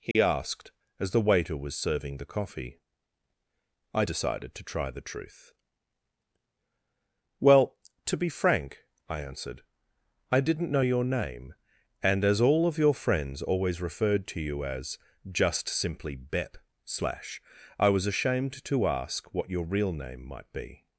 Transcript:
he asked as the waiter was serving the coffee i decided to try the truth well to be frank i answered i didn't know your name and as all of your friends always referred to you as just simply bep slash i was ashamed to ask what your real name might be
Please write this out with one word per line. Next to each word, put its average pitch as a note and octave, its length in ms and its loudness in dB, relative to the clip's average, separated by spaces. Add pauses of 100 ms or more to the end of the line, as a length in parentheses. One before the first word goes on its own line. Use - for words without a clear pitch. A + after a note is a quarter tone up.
he A2 180 2
asked E2 520 0 (280)
as F#2+ 120 -2
the A#2 100 4
waiter F#2 340 4
was C#2+ 220 -6
serving C#2+ 400 -2
the - 80 -10
coffee D2 540 -8 (1120)
i A2 100 2
decided C2+ 540 -2
to - 80 -14
try C#2+ 260 -4
the C2 120 -8
truth - 520 -12 (1900)
well C#3 380 8 (280)
to - 120 -2
be E3+ 120 -2
frank G#2+ 580 0 (240)
i D#2 120 -4
answered C2 420 -10 (680)
i C3 100 6
didn't D#3 300 -2
know C#3 120 2
your B2 240 2
name C2+ 500 -4 (480)
and G2 220 4
as G2+ 160 4
all D#3 260 4
of D#3+ 100 -2
your D3+ 160 6
friends C#2+ 480 -2
always F2+ 400 0
referred G2+ 480 0
to F#2+ 120 -6
you D2 240 -2
as C2+ 340 -6 (320)
just F2 380 0
simply D#2+ 480 -4
bep C#2 420 -6 (260)
slash - 560 -6 (380)
i G#2 100 6
was G2 160 4
ashamed B2+ 600 -2
to A#2+ 220 0
ask - 460 -4
what F2+ 160 -2
your F2 160 -2
real G2 280 0
name B1+ 340 -8
might C2 260 -14
be B1+ 320 -10 (140)